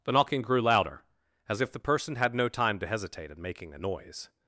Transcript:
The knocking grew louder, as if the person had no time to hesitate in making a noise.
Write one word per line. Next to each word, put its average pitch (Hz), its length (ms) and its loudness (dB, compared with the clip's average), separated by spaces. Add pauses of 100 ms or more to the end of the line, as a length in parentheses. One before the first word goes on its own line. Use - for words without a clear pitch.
The - 80 -2
knocking 135 300 4
grew 127 200 2
louder, 101 420 2 (440)
as 107 140 -2
if 131 100 0
the 123 80 -12
person 147 360 -2
had 120 180 0
no 123 160 0
time 110 300 0
to 87 80 -4
hesitate 92 420 -6
in 78 120 -14
making 87 320 -10
a 73 40 -16
noise. - 540 -8 (180)